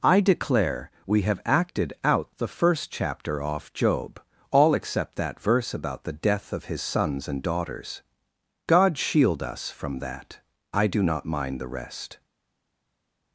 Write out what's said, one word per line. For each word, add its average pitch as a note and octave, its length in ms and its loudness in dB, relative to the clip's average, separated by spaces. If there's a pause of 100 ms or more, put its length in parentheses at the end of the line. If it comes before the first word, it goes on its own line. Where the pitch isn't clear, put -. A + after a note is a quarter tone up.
I E3 160 6
declare G#2 680 2 (160)
we G2+ 180 2
have G2 200 0
acted A#2 480 0 (120)
out B2 340 2
the A#2 100 -2
first - 420 0
chapter D2 520 -4
off D2 320 -6
Job, F2 460 0 (300)
all D3 240 6
except - 420 -4
that D#2 240 -4
verse A#2 340 0
about D2 300 -6
the D#2 100 -6
death G2+ 400 -2
of E2+ 120 -8
his D2+ 160 -6
sons D2 460 -2
and C#2 140 -4
daughters. E2+ 600 -6 (640)
God F3 320 4
shield F2+ 460 2
us A#1 260 -8
from C#2 300 -8
that! C2 380 -10 (340)
I G#2 160 2
do G2+ 140 0
not D#2+ 240 0
mind C#2 340 -4
the B1+ 80 -8
rest. - 520 -12 (1160)